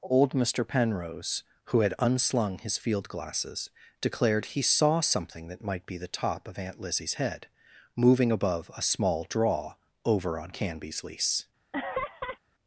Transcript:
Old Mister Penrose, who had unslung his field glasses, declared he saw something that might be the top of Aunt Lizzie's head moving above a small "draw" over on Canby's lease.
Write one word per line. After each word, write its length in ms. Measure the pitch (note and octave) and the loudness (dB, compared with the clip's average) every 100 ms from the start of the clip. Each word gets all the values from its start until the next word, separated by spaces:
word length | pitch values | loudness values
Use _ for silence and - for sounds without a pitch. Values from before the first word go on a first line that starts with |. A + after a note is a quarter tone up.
Old 300 | - C3 C#3 | 4 6 6
Mister 320 | C3+ A#2+ - | 4 2 0
Penrose, 760 | A#2+ C3+ A#2 G2 E2+ E2 - - _ _ | 0 2 2 0 -4 -8 -8 -8 _ _
who 160 | - A#2 | 0 2
had 120 | G#2 - | 4 2
unslung 580 | A#2+ B2+ - B2+ G#2 F#2 | 2 2 2 0 0 -4
his 220 | G#2+ - | -6 -4
field 280 | A#2 G2+ F#2+ | -2 -2 -4
glasses, 640 | F2+ D#2 - - D2 - _ - _ | -8 -6 -6 -6 -8 -12 _ -20 _
declared 440 | A2+ - A#2+ G#2+ | -4 2 2 2
he 160 | G#2 C#3+ | 0 -2
saw 360 | B2+ - D3+ D#3+ | 0 4 4 2
something 480 | D#3+ - E2+ E2 E2 | 2 0 -2 -10 -12
that 160 | F2+ | -8
might 220 | G#2+ F#2 | -4 -4
be 120 | - F2 | -6 -8
the 100 | F2+ | -8
top 400 | - A2+ E2+ - | -4 -2 -4 -8
of 100 | F#2+ | -8
Aunt 220 | F#2 - | -8 -8
Lizzie's 360 | F#2 - - | -6 -4 -4
head 340 | - B2+ E2 - _ _ - _ - | -2 -2 -4 -14 _ _ -20 _ 4
moving 340 | B2 B2+ A#2+ | 6 8 6
above 400 | G#2+ F#2+ E2+ - - | 4 2 0 -6 -6
a 60 | |
small 420 | - - F#2+ E2 | -4 2 2 0
"draw" 500 | E2 A2 A2+ D#2 D2+ - _ _ | -2 2 2 2 -4 -14 _ _
over 340 | A#2+ G#2 F2+ D#2+ | 2 2 2 -4
on 120 | D#2+ | -6
Canby's 540 | - F#2 D#2+ D2+ - | -6 -4 -4 -8 -10
lease. 440 | E2 E2 - - - _ _ C4+ C#5 C5 C5+ - B4 C5 _ _ | -10 -6 -4 -4 -6 _ _ -8 -6 -6 -8 -10 -12 -12 _ _